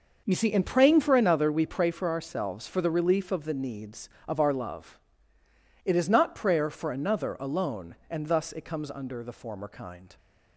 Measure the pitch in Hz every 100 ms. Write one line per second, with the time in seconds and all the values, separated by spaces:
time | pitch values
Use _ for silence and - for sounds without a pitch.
0 | _ _ - 180 220 190 - 254 277 320
1 | 302 262 202 156 151 151 160 - 170 165
2 | 175 165 - 123 101 98 - 185 165 170
3 | 175 196 185 180 151 139 135 104 107 -
4 | - - - 151 147 135 110 80 - -
5 | _ _ _ _ _ _ _ _ - 175
6 | 156 226 330 - 208 165 151 - 160 131
7 | 170 208 127 90 139 160 170 107 85 -
8 | _ 156 151 160 - 160 - 160 143 135
9 | 131 123 117 - 120 101 101 - 98 90
10 | 92 - _ _ _